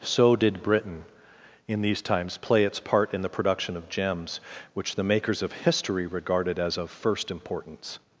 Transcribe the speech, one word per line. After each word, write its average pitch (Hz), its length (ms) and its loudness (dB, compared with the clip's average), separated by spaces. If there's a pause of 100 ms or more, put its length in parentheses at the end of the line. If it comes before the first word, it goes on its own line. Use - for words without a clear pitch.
So 120 340 6
did 104 280 2
Britain 101 420 0 (600)
in 107 140 -2
these 104 200 0
times 90 360 -2
play 107 280 4
its 101 140 -4
part - 340 2
in 92 80 -2
the 92 80 -2
production 95 480 -2
of 85 100 -12
gems, 92 540 -4 (320)
which - 220 -6
the 101 80 0
makers 104 380 2
of 95 100 -2
history 95 540 0
regarded 90 540 -2
as 87 180 -2
of 87 140 -6
first - 400 -2
importance. - 680 -10 (200)